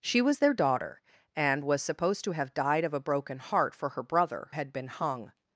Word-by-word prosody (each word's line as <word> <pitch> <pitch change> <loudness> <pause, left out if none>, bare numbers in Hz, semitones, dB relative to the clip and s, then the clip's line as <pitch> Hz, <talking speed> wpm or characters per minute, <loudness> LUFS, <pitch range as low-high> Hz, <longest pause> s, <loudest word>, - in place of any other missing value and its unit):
She 245 - +4
was 280 +2 +3
their 285 0 +6
daughter, 135 - 0 0.3
and 145 -1 +2
was 145 -1 +1
supposed 180 +7 -1
to 200 - -1
have 140 -5 -4
died 150 +4 +2
of 165 -3 -1
a 145 - -1
broken 140 -1 -3
heart - - +1
for 140 - -4
her 140 - -7
brother 170 0 0
had 145 -2 -6
been 130 -1 -7
hung. 125 - -5
145 Hz, 215 wpm, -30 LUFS, 140-170 Hz, 0.3 s, their